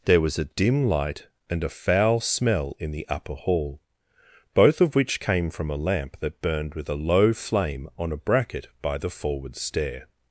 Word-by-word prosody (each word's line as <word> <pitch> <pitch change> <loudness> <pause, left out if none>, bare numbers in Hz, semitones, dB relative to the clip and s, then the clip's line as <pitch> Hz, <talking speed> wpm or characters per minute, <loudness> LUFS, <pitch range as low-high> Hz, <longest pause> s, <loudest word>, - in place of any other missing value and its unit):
There 85 - +7
was 80 -1 -1
a - - -3
dim 125 +7 +2
light 75 -7 -2 0.2
and 85 -1 -3
a 80 - -2
foul 110 +5 +3
smell 105 - +2
in 80 - -5
the 75 +1 -8
upper - - -6
hall, 75 -5 -2 0.7
both 155 +4 +7
of 170 -6 +5
which 135 -1 +2
came 90 -5 0
from 80 -1 -6
a 75 0 -4
lamp 80 -6 -2
that - - -5
burned 75 -2 -2
with 75 -2 -9
a 75 0 -3
low 95 +8 +5
flame 75 -11 -2
on 85 -1 -3
a 75 - -4
bracket 125 - 0
by 70 0 -2
the 70 - -5
forward 70 -3 -6
stair. - - -3
80 Hz, 190 wpm, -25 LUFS, 75-105 Hz, 0.7 s, There